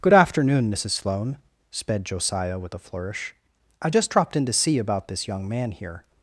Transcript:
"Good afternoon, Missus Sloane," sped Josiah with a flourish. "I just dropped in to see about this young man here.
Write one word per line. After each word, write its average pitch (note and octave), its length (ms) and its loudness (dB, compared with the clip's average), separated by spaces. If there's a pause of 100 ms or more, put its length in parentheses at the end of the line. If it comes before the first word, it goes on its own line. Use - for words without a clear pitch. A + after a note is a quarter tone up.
"Good F#3 100 8
afternoon, C#3 580 6
Missus G2+ 240 -4
Sloane," G#2 420 -4 (320)
sped G#2 360 -6
Josiah F#2 520 -4
with F2+ 160 -10
a - 60 -12
flourish. - 560 -10 (480)
"I D#3+ 80 0
just G#3+ 220 2
dropped E3+ 260 4
in C#3+ 80 2
to A#2 80 -2
see D3+ 260 0
about G2+ 300 -2
this - 180 -8
young F#2+ 220 -6
man A#2 240 -4
here. E2+ 320 -12 (180)